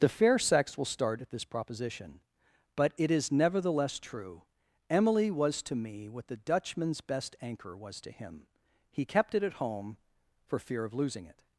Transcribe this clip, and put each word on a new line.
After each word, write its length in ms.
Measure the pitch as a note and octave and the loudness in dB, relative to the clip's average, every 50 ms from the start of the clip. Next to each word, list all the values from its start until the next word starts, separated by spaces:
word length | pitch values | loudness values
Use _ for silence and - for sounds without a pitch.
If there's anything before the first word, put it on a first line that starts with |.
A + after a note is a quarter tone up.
The 80 | D3+ C3 | 4 2
fair 300 | - - A3 A3+ C4 A#3 | 4 4 4 6 6 4
sex 400 | - - E3+ D3 C#3 - - - | 4 4 4 4 4 0 -4 -6
will 80 | C#3 | -6
start 340 | - - - C3+ A2 A2+ A2+ | -6 -2 0 0 0 0 -2
at 80 | B2+ _ | -8 _
this 160 | - A2+ - | -8 -10 -8
proposition; 760 | _ - A#2 A2+ - A#2+ G#2+ B2 A#2 - - G2+ D#2 C#2+ - _ _ _ _ _ _ _ _ _ _ _ | _ -6 -8 -6 -6 -6 -6 -6 -6 -6 -10 -14 -14 -16 -20 _ _ _ _ _ _ _ _ _ _ _
but 200 | - C#3+ D3 - | 2 2 2 2
it 140 | - D#3+ D#3 | 0 2 4
is 200 | E3 D#3 C3 - | 4 2 4 4
nevertheless 680 | C#3+ C#3 D#3+ F3 F#3 G3 F3+ F3+ D#3+ D3 C#3+ C#3 - - | 4 6 6 6 4 2 0 2 2 2 0 0 -4 -8
true. 440 | - - - A2+ G2 F#2 F2 E2 _ _ _ _ _ _ _ _ _ _ | -12 -10 -10 -10 -10 -10 -14 -16 _ _ _ _ _ _ _ _ _ _
Emily 420 | D#3+ F#3 G#3+ A3+ A3 G#3+ G#3+ G#3+ | 4 4 6 6 4 4 2 2
was 320 | F#3 D3 D3 D3 C#3+ - - | 2 2 2 2 2 -2 -6
to 120 | - C#3+ | -4 -4
me 320 | A#2+ A2+ A2 G#2+ G#2 G#2 G#2 | -4 -4 -4 -8 -10 -12 -10
what 200 | A2+ B2 - _ | -12 -12 -10 _
the 100 | B2+ G#2+ | -12 -8
Dutchman's 640 | _ - D#3+ F#3 - - - F3 E3 E3 D#3 - | _ 0 0 0 0 -2 -4 -2 -2 -2 -2 -4
best 340 | - - C3+ C3+ - - - _ | -4 -6 -4 -4 -4 -8 -12 _
anchor 340 | C3 A#2+ A#2 - - G2 F2 | -10 -10 -10 -10 -12 -16 -14
was 240 | G2 G#2+ G2+ G2 - | -14 -14 -14 -14 -14
to 80 | - - | -14 -16
him 360 | - - A#2 F2 E2 D2+ C#2+ _ _ _ _ _ _ _ _ _ | -14 -14 -14 -14 -14 -16 -20 _ _ _ _ _ _ _ _ _
he 140 | _ - C3+ | _ -4 -4
kept 300 | - - G3+ G#3+ - - | 2 4 2 4 4 0
it 100 | G#3 G3+ | 0 0
at 160 | G3 - - | -2 -2 -4
home, 380 | C#3 A#2 G#2+ G2+ G2 G#2 A2 _ _ _ _ _ _ _ _ _ _ | -4 -4 -4 -6 -8 -10 -12 _ _ _ _ _ _ _ _ _ _
for 120 | _ - A#2+ | _ -4 -4
fear 280 | - - B2+ A#2 A2+ | -2 -4 -4 -4 -4
of 80 | G#2+ A2 | -4 -2
losing 320 | B2+ D3 C3+ - A2 F2 | -2 -2 -2 -4 -8 -14
it. 180 | D#2+ - _ _ _ _ | -14 -20 _ _ _ _